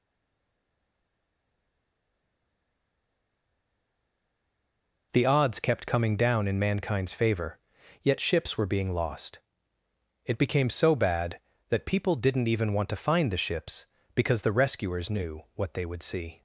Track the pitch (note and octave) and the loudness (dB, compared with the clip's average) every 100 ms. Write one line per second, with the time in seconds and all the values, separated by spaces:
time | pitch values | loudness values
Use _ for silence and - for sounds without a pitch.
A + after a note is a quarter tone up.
0 | _ _ _ _ _ _ _ _ _ _ | _ _ _ _ _ _ _ _ _ _
1 | _ _ _ _ _ _ _ _ _ _ | _ _ _ _ _ _ _ _ _ _
2 | _ _ _ _ _ _ _ _ _ _ | _ _ _ _ _ _ _ _ _ _
3 | _ _ _ _ _ _ _ _ _ _ | _ _ _ _ _ _ _ _ _ _
4 | _ _ _ _ _ _ _ _ _ _ | _ _ _ _ _ _ _ _ _ _
5 | _ B2 B2 C#3+ C#3+ - - A#2 - A#2+ | _ 2 4 4 2 0 -2 -2 0 0
6 | A2+ G#2 A#2+ A#2 G2+ G2 G#2 G#2 - G2+ | 2 2 2 2 0 0 0 0 -2 -2
7 | F#2 - A2+ F#2+ D#2+ - _ _ - - | -2 0 0 0 -4 -10 _ _ -20 -4
8 | C3+ C3+ - E3+ - - G2+ G2 F#2+ F2 | -2 0 2 0 0 -4 0 0 0 -2
9 | D#2+ D2+ - - _ _ _ _ _ _ | -4 -6 -10 -10 _ _ _ _ _ _
10 | _ _ - A#2 C3+ C#3+ B2+ - D#3+ C#3 | _ _ -6 -2 0 2 0 4 4 4
11 | G2 E2+ F2 - _ _ _ A2+ - G3 | 2 0 -4 -8 _ _ _ -2 0 -2
12 | F#3+ D3 B2+ B2+ A#2 A2 A2 G2+ G2 G2 | 0 0 0 2 0 0 0 0 -2 -2
13 | - E3+ C#3 F#2 - E2 - - - _ | 0 0 0 -2 -2 -4 -4 -6 -6 _
14 | _ - - A#2 A#2 G2 C3+ - G2 F2+ | _ -2 2 2 2 2 0 0 -4 -4
15 | F2 G#2+ E2 D#2 - - G2 - E2+ E2+ | -2 -4 -4 -8 -14 -6 -6 -4 -6 -4
16 | - F#2+ E2 - | -4 -4 -8 -12